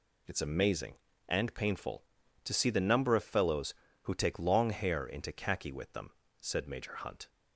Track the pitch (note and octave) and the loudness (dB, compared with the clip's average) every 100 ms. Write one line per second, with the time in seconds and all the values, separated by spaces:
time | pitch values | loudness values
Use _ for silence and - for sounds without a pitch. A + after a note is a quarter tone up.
0 | _ _ - - D2 D#2+ G2+ E2+ A1+ - | _ _ -10 -6 -2 2 2 2 -4 -12
1 | _ _ - F2+ A#2 - G#2 - - G#1 | _ _ -2 0 0 -2 -2 -2 -4 -8
2 | _ _ _ _ - A2 B2 G#2 F#2+ B2 | _ _ _ _ -4 0 2 4 4 4
3 | C3 A2+ - - F2 D2+ C#2 - _ _ | 6 4 4 2 2 2 -2 -10 _ _
4 | - F#2 F2+ - F2 G2+ A#2 G#2 F#2+ D#2 | -6 0 0 0 4 4 4 0 0 -2
5 | B1+ C#2+ - - - F#2+ - C2 - A1 | -4 -6 -8 -6 -4 -2 -4 -8 -8 -10
6 | G1+ _ _ _ - E2 C#2+ C2 - - | -12 _ _ _ -4 -4 -4 -10 -10 -10
7 | - - - _ _ | -10 -10 -20 _ _